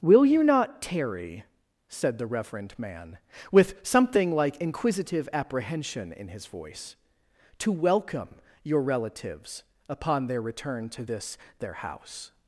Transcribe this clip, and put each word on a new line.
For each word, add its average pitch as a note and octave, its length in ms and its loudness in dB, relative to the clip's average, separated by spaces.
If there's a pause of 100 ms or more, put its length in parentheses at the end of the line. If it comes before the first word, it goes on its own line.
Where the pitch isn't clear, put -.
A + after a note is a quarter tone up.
"Will G#3+ 240 10
you D#4 180 6
not C#4 380 2
tarry," G2+ 640 -6 (420)
said B2+ 300 -2
the A#2+ 80 -6
reverend A2 540 -8
man, F2 400 -12 (320)
with F#3+ 320 8
something G#3+ 500 4
like D3 240 0
inquisitive E3+ 720 -2
apprehension C3 800 -6
in F#2+ 180 -14
his F#2+ 180 -14
voice, - 480 -14 (640)
"to A3 120 0
welcome F3 640 0 (280)
your D3+ 180 0
relatives A2+ 840 -6 (240)
upon C#3 400 -2
their B2 140 -4
return A2+ 480 -8
to A#2+ 160 -10
this A2 340 -8 (220)
their G2 140 -8
house?" - 580 -12 (180)